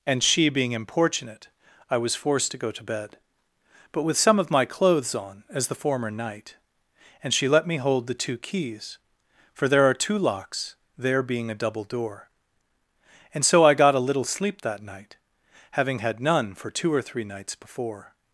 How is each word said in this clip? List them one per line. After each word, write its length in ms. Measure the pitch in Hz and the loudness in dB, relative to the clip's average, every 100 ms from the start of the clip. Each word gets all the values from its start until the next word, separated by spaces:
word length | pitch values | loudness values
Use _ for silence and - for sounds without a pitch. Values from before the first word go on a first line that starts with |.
And 180 | - 127 | -2 0
she 260 | - - 156 | 2 4 2
being 220 | 139 127 | 2 -2
importunate, 760 | 117 110 - 165 - 120 110 - _ _ _ _ | -4 -4 0 0 0 -10 -20 -20 _ _ _ _
I 80 | 123 | -2
was 180 | 117 | 0
forced 380 | - 147 139 - | -2 0 0 -2
to 60 | 131 | -4
go 140 | 113 | -8
to 120 | - | -8
bed; 340 | 113 107 107 - _ _ _ _ _ _ _ | -8 -8 -10 -18 _ _ _ _ _ _ _
but 120 | 165 | -4
with 120 | 160 151 | -2 2
some 240 | 214 208 | 4 4
of 100 | 165 | 2
my 140 | 147 | 2
clothes 500 | 123 - 185 165 123 | 2 2 4 4 0
on, 300 | 117 98 98 - | -8 -8 -16 -8
as 180 | 170 123 | -6 -4
the 80 | - | -4
former 340 | 151 131 113 | -2 -2 -4
night; 460 | 107 117 104 - - _ _ _ _ - _ | -6 -8 -10 -18 -20 _ _ _ _ -20 _
and 120 | 135 | -4
she 160 | - 135 | -2 4
let 180 | 151 170 | 2 2
me 80 | 160 | -2
hold 300 | 139 131 120 | 0 0 0
the 80 | |
two 240 | 120 - 120 | -6 -6 -6
keys; 600 | - 196 131 107 - - _ _ _ _ _ | -6 -6 -6 -8 -16 -18 _ _ _ _ _
for 160 | - 135 | -4 4
there 160 | 139 | 6
are 100 | 135 | 6
two 240 | 127 - 208 | 4 0 2
locks, 580 | 156 98 - - - - _ - | 0 -2 -8 -10 -12 -14 _ -4
there 240 | 127 131 | 0 0
being 280 | 123 120 113 | 0 -4 -4
a 100 | 107 | -4
double 240 | 113 110 | -4 -4
door; 460 | 101 123 113 104 - _ _ _ _ _ _ _ _ - _ | -6 -6 -6 -10 -20 _ _ _ _ _ _ _ _ -20 _
and 100 | 151 | -2
so 220 | - 175 156 | 4 8 8
I 80 | |
got 200 | 143 143 | 8 6
a 60 | 139 | 6
little 240 | 127 139 | 0 -2
sleep 380 | 117 - 202 202 | -2 -4 -6 -4
that 200 | 120 101 | -8 -8
night, 360 | 101 98 107 - _ _ _ - _ | -14 -18 -20 -20 _ _ _ -20 _
having 260 | - 131 127 | -2 -2 -2
had 240 | 113 110 | -4 -2
none 320 | 139 165 107 | 0 0 -2
for 160 | 95 110 | -8 -10
two 240 | - 170 | -4 0
or 80 | 147 | 0
three 240 | - 123 104 | -2 -8 -8
nights 280 | 98 98 | -12 -14
before. 600 | - - - 120 101 - _ _ | -16 -14 -10 -8 -10 -18 _ _